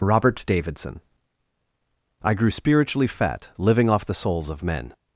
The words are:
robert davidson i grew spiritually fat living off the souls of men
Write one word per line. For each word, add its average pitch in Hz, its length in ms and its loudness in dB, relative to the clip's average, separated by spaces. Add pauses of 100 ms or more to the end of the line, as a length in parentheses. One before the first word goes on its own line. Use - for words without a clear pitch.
robert 107 420 2
davidson 80 560 -4 (1200)
i 107 100 0
grew 107 180 2
spiritually 147 580 0
fat - 500 -4
living 113 320 4
off 104 160 2
the 98 80 -4
souls 82 380 -2
of 76 120 -8
men 73 300 -4 (220)